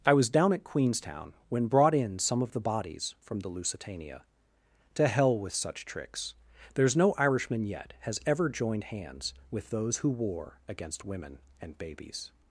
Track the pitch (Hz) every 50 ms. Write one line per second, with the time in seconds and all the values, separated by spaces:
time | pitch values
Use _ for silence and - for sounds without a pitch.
0 | _ 135 143 143 127 113 123 151 175 202 190 - - - - 151 135 123 113 -
1 | - 90 73 76 78 78 - _ _ _ 120 120 120 110 131 139 143 160 160 143
2 | 123 104 95 92 - - 123 123 127 113 - 117 101 110 107 110 - 85 80 -
3 | - - - _ _ - 110 101 95 95 87 90 87 - - - - 107 98 85
4 | 78 73 65 65 - _ _ _ _ _ _ _ _ _ _ _ _ _ _ -
5 | 151 135 107 139 139 131 120 107 98 92 - - - 82 - - - - - 82
6 | 67 - - - - - - - _ _ - - - - - - 135 131 123 160
7 | 180 202 - - 139 143 131 123 - - 123 113 107 101 95 - - - - -
8 | - 117 107 - - 151 147 156 175 151 127 - 123 113 110 104 98 - - 101
9 | 87 73 65 67 - - - - - - - 107 - - 117 110 110 113 117 -
10 | - 147 127 117 117 104 90 82 76 - - _ _ - - - 87 80 78 -
11 | - 98 98 92 76 71 69 67 - - - _ - 82 76 _ - 80 76 -
12 | - - - - - - _ _ _ _